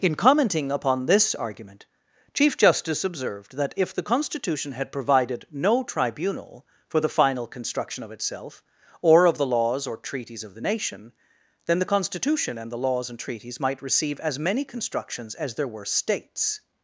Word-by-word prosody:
In 175 -5 +2
commenting 215 - +4
upon 130 -2 0
this 210 +6 +5
argument, 105 -3 -9 0.5
Chief 290 -1 +4
Justice 160 -2 +4
observed 130 - -5
that 140 0 -2
if 190 -2 0
the - - -2
Constitution 210 - -2
had 135 +1 -6
provided 130 -2 +1
no 200 - +2
tribunal 145 - -3 0.2
for 160 - +2
the 155 0 -2
final 130 -3 +3
construction 120 0 -6
of - - -12
itself, - - -6 0.4
or 170 +2 +9
of 170 - +3
the 145 - +1
laws 120 +2 +1
or 115 - -6
treaties 115 -4 -8
of 105 -2 -15
the 115 - -6
nation, 120 - -3 0.5
then 170 +1 +2
the 185 - -2
Constitution 200 - 0
and 115 +1 -9
the 120 - -5
laws 125 -1 -1
and 120 -1 -12
treaties 120 +1 -8
might 130 0 -1
receive 145 +2 +1
as 150 -3 -2
many 200 - 0
constructions 220 - -6
as 140 -8 -5
there 145 - -2
were 110 -3 -11
States. - - 0
140 Hz, 170 wpm, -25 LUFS, 120-180 Hz, 0.5 s, or